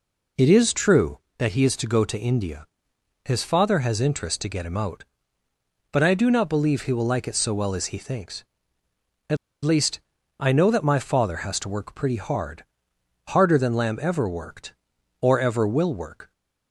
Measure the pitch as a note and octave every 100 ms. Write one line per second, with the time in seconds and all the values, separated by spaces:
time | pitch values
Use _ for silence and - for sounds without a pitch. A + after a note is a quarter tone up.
0 | _ _ _ - C3 G#3+ A#3 - - D#3+
1 | D#2 - _ - A#2 G#2 C3 - A#2 A2+
2 | G#2+ A2 A#2+ B2 F2+ D2 - _ _ _
3 | _ _ - B2 - E3+ G#3 F3+ A#2+ G#2+
4 | C#3 C#3+ E2 - G#2 F#2 E2+ F#2+ G#2 -
5 | - _ _ _ _ _ _ _ _ C#3+
6 | D#3+ F#3+ B3 A#3+ F3 D3+ D3+ C#3 - A#2+
7 | A#2 B2+ A#2 - - G#2 G2+ F#2+ - G2
8 | - B2+ F2+ - _ _ _ _ _ _
9 | _ _ _ D3+ _ _ D3 D#3+ - -
10 | _ _ _ _ C3+ C3+ G3 A3+ D3 C#3+
11 | - C3+ G#2+ E2 G2+ - G2 G2+ - -
12 | C#3 A#2 - C3 D2+ D2 - _ _ _
13 | _ _ - - F#3 D3+ B2+ A#2 A#2 A2
14 | D#3+ E3+ G#2 E2+ - - - _ _ _
15 | _ _ B2+ B2+ B2+ A#2 G#2+ B2 F3 G2+
16 | C#2+ - - _ _ _ _